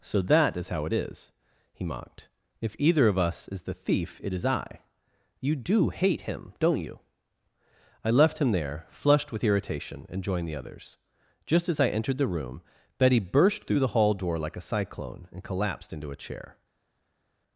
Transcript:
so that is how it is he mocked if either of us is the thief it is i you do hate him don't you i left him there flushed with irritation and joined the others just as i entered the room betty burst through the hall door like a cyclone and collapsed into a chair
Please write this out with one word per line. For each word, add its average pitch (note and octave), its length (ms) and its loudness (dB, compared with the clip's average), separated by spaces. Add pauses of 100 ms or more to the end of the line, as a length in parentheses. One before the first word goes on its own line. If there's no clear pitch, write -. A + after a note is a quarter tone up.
so - 220 0
that C3+ 340 2
is F2 120 -6
how D#2 160 -2
it E2+ 80 -2
is - 380 -6 (400)
he - 120 -8
mocked - 460 -8 (300)
if - 200 -4
either D3 280 6
of F#2+ 120 4
us E2+ 300 0
is F#2+ 140 -6
the F#2 120 -4
thief G2 480 -2
it F#2+ 100 -2
is F#2 120 -4
i - 360 -4 (580)
you D3 160 0
do D3 340 2
hate F3 320 0
him - 360 -8
don't D#3 240 2
you C2 200 -10 (1000)
i A2+ 60 0
left C#3 300 4
him C3 120 2
there D#2+ 380 -2
flushed - 420 2
with A2+ 120 -4
irritation D#2+ 680 0
and F#2+ 140 -6
joined F2+ 240 -2
the D#2 80 -4
others G#1+ 420 -12 (480)
just E3+ 240 2
as D#3 100 -2
i C#3 100 4
entered B2+ 280 -2
the C#3 80 0
room D#2 380 -6 (340)
betty B2+ 220 4
burst C#3 460 2
through D3+ 140 2
the C3 140 0
hall G#2+ 220 4
door F2 240 -2
like D#2 160 -4
a - 120 -10
cyclone F2 680 -6
and F#2 100 -12
collapsed F#2+ 480 -6
into D2 200 -8
a C#2 60 -10
chair - 420 -12 (960)